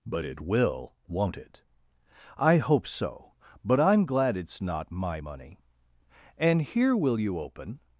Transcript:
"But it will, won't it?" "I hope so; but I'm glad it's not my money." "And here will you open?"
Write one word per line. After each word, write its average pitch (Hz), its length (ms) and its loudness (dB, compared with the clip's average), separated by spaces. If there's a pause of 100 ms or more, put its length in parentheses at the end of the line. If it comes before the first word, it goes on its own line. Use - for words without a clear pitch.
"But 82 200 -4
it 69 180 -8
will, 82 540 -2 (140)
won't 90 280 -2
it?" - 260 -18 (720)
"I 160 220 4
hope 131 280 2
so; - 460 -8 (320)
but 127 160 4
I'm 196 240 4
glad 131 320 0
it's - 240 -8
not 82 300 -4
my 87 300 -4
money." 73 400 -12 (760)
"And 165 260 2
here 247 340 2
will 135 220 2
you 101 200 0
open?" 78 420 -10 (200)